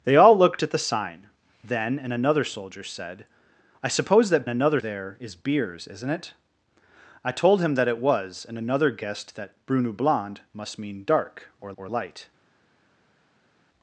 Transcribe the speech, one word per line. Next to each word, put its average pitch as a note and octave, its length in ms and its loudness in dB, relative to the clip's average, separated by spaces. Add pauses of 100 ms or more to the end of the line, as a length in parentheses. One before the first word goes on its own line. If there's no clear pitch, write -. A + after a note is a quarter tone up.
They C3+ 120 4
all G3+ 220 10
looked F3+ 260 4
at D3 80 -4
the D#3+ 60 -2
sign G2 500 -6 (360)
then, A#2 360 -4
and B2+ 120 -8
another C3 320 2
soldier G2 400 -10
said: F#2+ 420 -12 (580)
'I C3+ 60 -2
suppose G3+ 400 4
that C3 180 2
"another" C3 340 2
there G2+ 380 -8
is A2 160 -14
"beers," G#2+ 520 -4
isn't G#2+ 220 -10
it?' F3 240 -8 (920)
"I B2+ 60 0
told F#3 300 4
him D#3 140 0
that B2 120 4
it A#2+ 100 0
was A2 500 -2
and A2+ 100 -10
another C3 340 0
guessed G#2 440 -10
that G#2 160 -12 (140)
'brune C3 220 0
ou A2+ 60 -6
blonde' G#2 480 -2 (120)
must G#2 260 -12
mean G2+ 240 -12
'dark - 560 -4
or G2 160 -14
or G2 140 -16
light.' G2+ 400 -8 (1600)